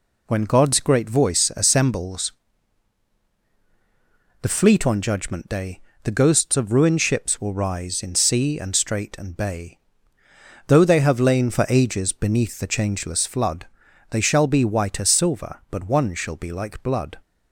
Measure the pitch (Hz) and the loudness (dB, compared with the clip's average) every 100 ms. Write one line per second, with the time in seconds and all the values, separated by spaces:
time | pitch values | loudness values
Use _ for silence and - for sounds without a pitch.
0 | _ _ _ 110 107 123 143 127 - 131 | _ _ _ -2 2 4 4 2 2 0
1 | 110 123 113 87 - - - - 139 98 | 2 0 2 0 -2 0 0 2 2 -2
2 | 90 92 - _ _ _ _ _ _ _ | -8 -8 -10 _ _ _ _ _ _ _
3 | _ _ _ _ _ _ _ _ _ _ | _ _ _ _ _ _ _ _ _ _
4 | _ _ _ _ - - 196 208 131 104 | _ _ _ _ -6 2 4 4 2 -2
5 | 117 101 - 87 - 101 95 90 - _ | -2 -4 -4 -10 -8 -8 -8 -14 -20 _
6 | - 104 143 156 - 139 104 123 160 160 | -6 2 4 2 0 -4 0 2 4 2
7 | - 127 - - 104 95 98 90 90 90 | 0 -2 -4 -4 -4 -2 -4 -4 -8 -8
8 | 95 90 - 120 143 147 95 92 - 104 | -6 -2 0 0 -2 -4 -4 -4 -2 -4
9 | 104 - 95 85 104 85 85 _ _ _ | -6 -12 -12 -6 -6 -6 -12 _ _ _
10 | _ _ _ _ - - - 143 175 165 | _ _ _ _ -20 -20 4 6 8 6
11 | 143 120 127 127 123 107 107 127 123 101 | 4 2 2 2 0 0 2 4 2 -2
12 | 92 - 104 113 113 - 98 - 104 98 | -4 -2 0 0 0 -4 -6 -2 -2 -4
13 | 80 82 - 127 110 82 - _ _ _ | -6 -4 -4 -2 -4 -4 -14 _ _ _
14 | _ 117 - 151 151 143 117 110 101 - | _ -2 2 2 4 2 2 0 -2 -2
15 | 98 - 170 123 - - _ 101 95 139 | 0 2 0 -2 -10 -16 _ -10 0 0
16 | 120 82 - 80 85 87 107 - 127 127 | 0 -4 -10 -10 -10 -8 -10 -8 -4 -4
17 | 76 - _ _ _ | -6 -14 _ _ _